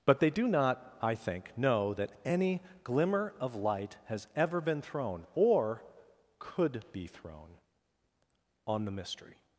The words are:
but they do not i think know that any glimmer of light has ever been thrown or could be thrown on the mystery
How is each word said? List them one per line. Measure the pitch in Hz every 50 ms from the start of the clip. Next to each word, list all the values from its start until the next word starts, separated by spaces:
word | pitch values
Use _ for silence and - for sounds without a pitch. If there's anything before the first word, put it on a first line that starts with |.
| _
but | - 135 -
they | 165 156
do | 147 208 240
not | 247 190 147 135 131 127 - - - - -
i | - 113 113
think | 110 - 104 87 90 - - -
know | 117 131 135 120 107 101 101 104
that | 101 101 - - - -
any | 131 170 180 185 185 185 180 - - - - _
glimmer | - 120 139 165 185 202 196 214 202 - -
of | 127 131 120
light | 104 101 107 107 98 101 101 - - -
has | - 113 104 - - -
ever | 151 160 165 170 175
been | 156 160 156 147
thrown | 135 - - 151 131 107 90 85 82 - -
or | 160 196 240 226 165 110 107 113 - - - - - - - _ _ _ _ _ _
could | - - - - 175 151 123 113 104 -
be | - 98 87
thrown | 82 - - - 82 78 76 78 82 85 - _ _ _ _ _ _ _ _ _ _ _ _ _ _ _ _ _ _ _ _ _
on | - 107 107 107
the | 101
mystery | 98 98 87 - - - - 80 80 _ _ _ _